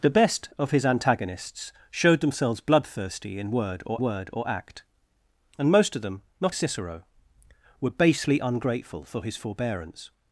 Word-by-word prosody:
The 145 - +6
best 220 +6 +4
of 145 0 -2
his 140 -2 +3
antagonists 125 - 0 0.2
showed 170 -1 +5
themselves 135 -7 0
bloodthirsty 105 - 0
in 100 +2 -6
word 100 -7 -2
or 115 +2 -4
word 105 -7 -3
or - - -5
act; - - -6 0.7
and 145 +2 +3
most 205 +2 +6
of - - -4
them, 95 -1 -7 0.2
not 185 0 0
Cicero, 90 - -4 0.8
were 130 - -1
basely 155 -3 +4
ungrateful 125 -1 -3
for 120 - -8
his 110 -2 -5
forbearance. 105 -6 -7
125 Hz, 150 wpm, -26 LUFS, 100-145 Hz, 0.8 s, The